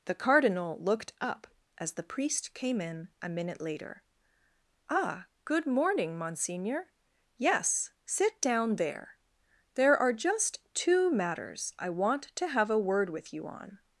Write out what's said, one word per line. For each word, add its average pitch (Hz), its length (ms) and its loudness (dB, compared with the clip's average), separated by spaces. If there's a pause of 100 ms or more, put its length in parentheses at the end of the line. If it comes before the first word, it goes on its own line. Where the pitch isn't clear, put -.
The 180 100 -2
Cardinal 196 640 2
looked 208 400 0
up - 260 -6 (300)
as 165 160 -6
the - 160 -10
priest - 460 -4
came 254 260 -2
in 165 280 -8 (120)
a 180 80 -6
minute 170 320 -4
later. 156 400 -8 (880)
"Ah! 294 380 0 (180)
good 311 220 0
morning, 254 500 2
Monsignor. 180 760 -4 (460)
Yes, - 540 0 (120)
sit - 380 0
down 226 360 2
there. - 420 -6 (560)
There 269 200 6
are 254 180 2
just 359 460 0 (140)
two 370 380 4
matters 175 680 -2
I 180 140 -4
want 208 460 0
to 359 100 -2
have 226 240 2
a 220 100 4
word 190 300 2
with 160 200 -10
you 151 140 -8
on. - 320 -14 (240)